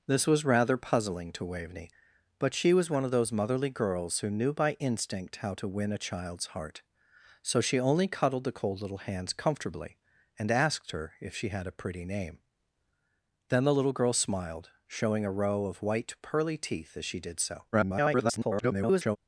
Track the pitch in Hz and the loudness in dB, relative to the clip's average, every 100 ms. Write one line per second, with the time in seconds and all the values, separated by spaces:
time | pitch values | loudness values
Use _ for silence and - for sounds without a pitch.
0 | - 135 - 151 151 120 120 131 - 127 | 2 2 4 4 6 6 6 2 2 2
1 | 107 87 85 - 90 87 82 87 85 _ | 2 -4 -8 -8 -6 -6 -8 -12 -14 _
2 | _ _ _ _ 135 - 175 180 170 139 | _ _ _ _ -2 4 6 6 4 0
3 | 131 123 117 107 107 131 139 127 104 90 | 2 2 2 2 0 0 -2 0 0 0
4 | 87 - 107 104 127 151 151 - 135 110 | -2 -2 0 0 0 2 0 0 -2 0
5 | - 98 90 - 107 92 101 98 104 104 | -2 -6 -6 -8 -6 -4 -4 -2 -2 -2
6 | - 90 90 87 - 92 78 - _ _ | -4 -6 -6 -8 -8 -8 -10 -12 _ _
7 | _ - - - - 123 - 127 131 156 | _ -20 -20 -10 0 2 2 2 4 2
8 | 190 - 143 131 131 - 104 95 101 98 | 2 2 0 0 -4 -2 -4 -4 -6 -8
9 | - 92 92 - 156 147 98 78 82 _ | -6 -6 -4 -2 -2 -2 -6 -8 -12 _
10 | _ _ _ - 107 117 151 - - 82 | _ _ _ -6 0 2 2 0 -6 -8
11 | 78 - - - 107 101 90 - - 90 | -8 -10 -12 -8 -6 -6 -8 -8 -8 -6
12 | 87 101 85 76 _ _ _ _ _ _ | -6 -6 -6 -12 _ _ _ _ _ _
13 | _ _ _ _ _ 127 139 139 135 131 | _ _ _ _ _ 2 4 2 2 2
14 | 123 120 - 98 85 82 - _ _ - | 2 2 0 -2 -4 -10 -14 _ _ -2
15 | 110 107 104 98 101 101 98 87 104 110 | 0 0 -2 0 0 0 -2 -2 -2 -2
16 | - - - 156 160 156 - 87 80 - | -4 -14 -4 -2 0 -4 -4 -6 -6 -10
17 | - 95 85 85 - - - 110 98 95 | -8 -6 -8 -4 -4 -6 2 4 4 4
18 | 147 123 113 113 117 101 120 98 98 190 | 4 4 2 0 -2 0 0 0 2 2
19 | 117 107 | 2 -2